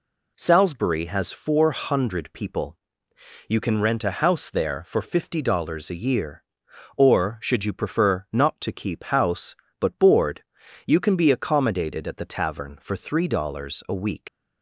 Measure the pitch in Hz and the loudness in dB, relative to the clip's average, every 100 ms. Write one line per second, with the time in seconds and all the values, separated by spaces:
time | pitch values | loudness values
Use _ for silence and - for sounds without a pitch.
0 | _ _ _ - - 170 196 143 92 80 | _ _ _ -6 4 4 4 0 -2 0
1 | 82 98 92 - - 151 156 - - 139 | -2 -2 -2 -4 -2 2 2 0 -4 -2
2 | 123 90 76 - 101 - 73 - _ _ | -2 -4 -8 -10 -6 -6 -6 -10 _ _
3 | _ _ - - _ 113 110 107 107 113 | _ _ -20 -20 _ -2 0 0 0 0
4 | 104 90 165 175 - 92 78 71 82 113 | -4 0 0 0 -2 -2 -2 -6 -4 -6
5 | - 175 - 165 120 92 82 80 - 87 | -2 -4 -2 -4 0 -2 -2 -6 -6 -4
6 | 120 120 78 73 _ _ _ - - - | -2 -2 -2 -10 _ _ _ -20 -16 4
7 | 135 104 92 113 - 120 104 95 101 - | 6 6 2 -4 -2 -2 -2 -4 -4 2
8 | 104 92 - 113 151 _ - - 101 82 | 2 2 -2 0 0 _ -8 -6 -6 -6
9 | - 139 95 87 - - _ _ 95 _ | -2 0 2 0 -4 -8 _ _ -4 _
10 | 190 123 76 - _ _ - - - 165 | 6 6 2 -4 _ _ -20 -16 0 2
11 | 202 185 156 127 - 151 127 90 80 - | 4 2 4 2 0 0 2 -2 -4 -4
12 | 80 - 90 - 82 76 71 71 - 98 | -8 -8 -8 -2 -4 -4 -12 -14 -8 -8
13 | - 156 175 98 76 71 71 - - 98 | -4 -4 -2 -2 -4 -6 -8 -10 -6 -4
14 | 104 85 - _ _ _ | -4 -6 -12 _ _ _